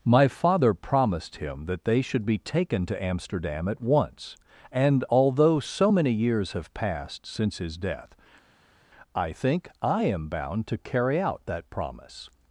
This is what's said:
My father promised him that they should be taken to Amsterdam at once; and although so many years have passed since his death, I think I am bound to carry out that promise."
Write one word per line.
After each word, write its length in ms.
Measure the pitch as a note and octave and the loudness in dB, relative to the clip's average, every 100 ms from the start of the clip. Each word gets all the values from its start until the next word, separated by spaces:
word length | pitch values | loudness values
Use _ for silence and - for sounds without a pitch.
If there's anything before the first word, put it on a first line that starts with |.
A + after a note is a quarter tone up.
My 240 | A#2 B2 C#3 | 6 6 6
father 460 | - E3+ F#3 B2 | 4 2 4 4
promised 640 | F#2+ - C#3 B2 E2+ - | 2 0 2 2 0 -6
him 300 | - D2 C#2 | -10 -8 -6
that 200 | D#2+ F#2 | -6 -4
they 160 | - A#2+ | 0 0
should 240 | C3+ B2+ | 0 -2
be 140 | G#2 A2 | 0 -2
taken 460 | - D#3+ F#3 G2+ F2+ | 0 -2 0 -2 -2
to 160 | F#2+ | -2
Amsterdam 640 | F#2 F2+ - F#2 E2+ D#2 F2+ | -2 -4 -4 -4 -4 -4 -4
at 140 | A2+ | -4
once; 540 | A#2 D3 F2+ - - - _ - - | 2 2 0 -6 -18 -18 _ -20 -6
and 340 | B2+ C#3+ C3+ B2+ | 0 2 2 4
although 500 | B2+ C3+ C3 D#3 D#3 | 4 4 4 4 4
so 320 | - - G3+ | -2 0 2
many 220 | G3 C#3+ | 4 2
years 420 | G#2+ A#2 A2+ F#2+ | 2 2 0 -2
have 180 | F2+ D#2+ | -6 -8
passed 520 | - G#2+ D#2 C#2 - - | -6 -4 -4 -8 -14 -12
since 320 | - G#2+ - | -2 -2 -2
his 180 | E2+ E2 | -8 -6
death, 400 | F#2 C#2+ - - _ - _ _ _ _ _ - - - | -6 -6 -10 -20 _ -20 _ _ _ _ _ -20 -8 -4
I 160 | E2+ | -4
think 380 | F#2 C3 F3 - _ | -2 0 0 -4 _
I 220 | B2 F#3+ | -2 0
am 240 | G3 F2+ D#2 | 0 -2 -4
bound 380 | D#2+ C#2 G#2 A2+ | -6 -4 -4 -4
to 100 | A2 | -6
carry 420 | - B2 B2 D3+ | -4 -2 0 0
out 220 | F#3 - - | -2 -6 -8
that 240 | F2 - | -8 -8
promise." 600 | - D2 B1+ - - - _ _ | -6 -6 -8 -18 -20 -20 _ _